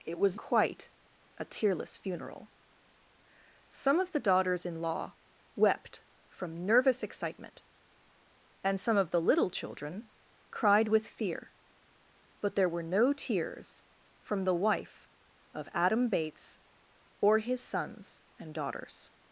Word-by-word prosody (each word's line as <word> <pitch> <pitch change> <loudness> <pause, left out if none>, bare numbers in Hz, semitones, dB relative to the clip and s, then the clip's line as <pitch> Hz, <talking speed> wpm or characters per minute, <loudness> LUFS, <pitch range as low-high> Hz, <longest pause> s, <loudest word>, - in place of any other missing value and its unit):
It 165 +1 -7
was 200 0 +3
quite - - 0 0.5
a - - -6
tearless 195 -6 0
funeral. 185 -3 -9 1.2
Some 280 +6 +5
of 370 -1 -3
the 295 - 0
daughters 185 -3 +2
in 165 -2 -6
law 165 -1 -4 0.4
wept - - +1 0.2
from 170 0 -8
nervous 250 +5 +5
excitement; - - -5 1.0
and 195 0 +1
some 225 +1 +5
of 190 -4 +2
the 170 - +2
little 175 - +3
children 185 +12 -7 0.4
cried 215 0 +4
with 220 0 +3
fear, - - -6 0.9
but 205 - -2
there 190 -2 +3
were 170 0 -4
no 205 +11 +3
tears 285 - -3 0.4
from 195 -3 -3
the 185 -1 +2
wife 210 +5 -1 0.5
of - - -8
Adam 220 +8 +2
Bates, 160 -7 -2 0.6
or 215 +2 +6
his 250 +3 +1
sons - - -1 0.2
and 155 - -12
daughters. 155 -2 -5
195 Hz, 125 wpm, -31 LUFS, 175-220 Hz, 1.2 s, or